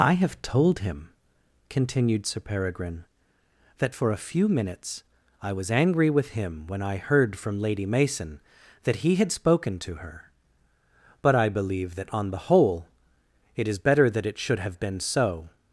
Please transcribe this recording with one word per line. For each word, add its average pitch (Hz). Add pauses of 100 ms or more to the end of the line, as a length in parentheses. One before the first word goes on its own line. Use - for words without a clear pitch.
"I 147
have 180
told 156
him," 82 (580)
continued 123
Sir -
Peregrine, 90 (720)
"that 127
for 110
a -
few 185
minutes 113 (400)
I 101
was 95
angry 160
with 143
him 82
when 98
I 98
heard 123
from 101
Lady 104
Mason 101 (440)
that 113
he 180
had 190
spoken 160
to 87
her; 80 (920)
but 139
I 110
believe 95
that 95
on 101
the 92
whole 107 (680)
it 113
is 104
better 139
that 107
it 104
should 107
have 92
been 95
so." 87 (220)